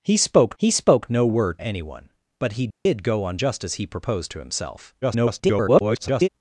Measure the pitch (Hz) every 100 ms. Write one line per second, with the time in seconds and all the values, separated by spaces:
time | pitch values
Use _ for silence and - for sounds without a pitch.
0 | - 214 - 170 117 - 220 - - 131
1 | - 120 120 110 95 82 110 95 76 62
2 | 76 _ _ _ 123 107 123 - 196 117
3 | 92 110 92 90 131 - 92 - 101 90
4 | - 101 80 - 65 - 73 - - _
5 | 131 113 120 - - 107 107 127 104 110
6 | - 131 190 _